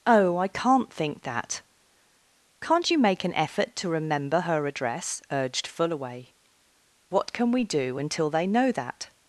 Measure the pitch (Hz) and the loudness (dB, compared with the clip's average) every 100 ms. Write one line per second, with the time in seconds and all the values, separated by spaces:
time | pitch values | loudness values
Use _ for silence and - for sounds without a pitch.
0 | - 226 185 175 196 - 240 262 - - | 6 6 6 2 -2 0 4 4 2 -4
1 | 151 - 139 120 - - _ _ _ _ | -4 -4 -6 -6 -6 -10 _ _ _ _
2 | _ _ _ _ _ _ - 330 339 330 | _ _ _ _ _ _ 0 2 4 4
3 | 220 190 180 165 156 - - - 180 160 | 4 2 -2 0 -2 -2 -4 -4 -2 -2
4 | 156 147 139 165 170 160 143 143 123 131 | 0 -2 0 -2 0 -2 -2 -4 -4 -4
5 | - - _ 139 131 - - - 170 156 | -8 -10 _ -4 -4 -6 -8 -4 -2 -2
6 | 127 123 127 _ _ _ _ _ _ _ | -8 -12 -18 _ _ _ _ _ _ _
7 | _ 185 - - 240 247 220 156 127 131 | _ -2 0 -2 0 2 0 0 -2 -4
8 | 151 - 156 160 185 226 262 220 123 - | -4 -2 0 0 2 2 2 0 -6 -12
9 | - _ | -18 _